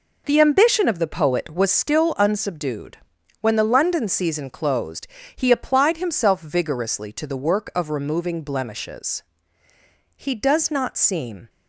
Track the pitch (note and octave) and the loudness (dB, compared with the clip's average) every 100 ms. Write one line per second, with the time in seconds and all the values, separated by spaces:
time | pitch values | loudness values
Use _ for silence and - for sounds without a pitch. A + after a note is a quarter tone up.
0 | _ _ - D4 D4+ C#4+ A#4 - D#4+ E3+ | _ _ 2 4 6 6 6 6 0 2
1 | D#3+ D#3+ D3 B2+ - D#3+ F#3+ - - D4+ | -2 2 2 2 -2 0 0 0 2 2
2 | E4 - G#3 G#3 G3+ D#3 C#3+ G#2+ D#2+ - | 2 2 2 2 -4 -4 -4 -4 -8 -16
3 | - _ _ _ A3 A3 A3 B3+ E4+ E4+ | -20 _ _ _ 0 2 4 4 2 0
4 | G#3+ - E3+ D3+ C3+ - D3+ B2+ E2 E2 | -2 -2 -2 -4 -8 -4 -2 0 -2 -10
5 | - - - - B3+ A#3 - C4 D4 D#4+ | -14 -20 -20 -4 2 2 2 2 2 0
6 | F4+ - G#3+ F#3 D#3+ F3 D#3+ B2 A2+ - | -4 0 2 0 0 -2 -2 -4 -4 -6
7 | G#2+ - C#3 C3+ C#3+ G3+ G#3+ F3+ D3+ D3+ | -8 -8 -8 -4 0 -2 -2 -6 -4 -4
8 | C#3+ D#3+ E3+ E3+ C#3+ C3+ B2+ G#2 - C#2 | -2 -2 -2 -6 -4 -4 -4 -8 -10 -10
9 | - - _ _ _ _ _ _ _ _ | -8 -10 _ _ _ _ _ _ _ _
10 | _ _ - A3+ C4+ D#4 - D4 C4 - | _ _ -6 -2 2 2 0 -4 -4 -2
11 | - F3 A#2+ G2 A#2 _ | -2 -2 -4 -10 -14 _